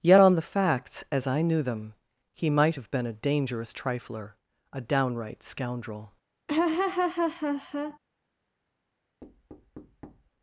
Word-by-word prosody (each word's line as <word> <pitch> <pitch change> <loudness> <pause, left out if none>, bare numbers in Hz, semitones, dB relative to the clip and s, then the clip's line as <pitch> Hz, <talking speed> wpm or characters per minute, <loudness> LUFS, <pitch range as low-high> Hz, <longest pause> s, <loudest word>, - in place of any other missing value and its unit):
Yet 185 +3 +11
on 190 -2 +9
the 165 - 0
facts 165 -11 -1
as 135 -2 -1
I 140 +5 +1
knew 165 -1 +2
them 110 -5 -5 0.4
he 160 -3 -1
might 150 +2 +4
have 130 -8 -12
been 125 -3 -1
a 115 - -6
dangerous 125 -2 -2
trifler 120 -5 -6 0.4
a 135 - -8
downright 120 -3 -1
scoundrel. 110 -5 -7
130 Hz, 105 wpm, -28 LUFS, 115-150 Hz, 0.4 s, Yet